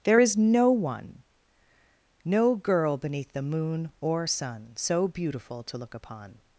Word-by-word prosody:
there 225 +4 +7
is 235 -3 +6
no 235 +3 +5
one, 245 -4 -3 1.0
No 225 +8 +3
girl 175 -8 0
beneath 140 -1 -7
the 140 - -6
moon 160 +2 -4
or 165 +2 -2
sun, 120 -7 -4
So 175 - 0
beautiful 140 - -7
to 125 - -10
look 120 -1 -14
upon! 110 -3 -16
160 Hz, 145 wpm, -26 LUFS, 130-200 Hz, 1.0 s, there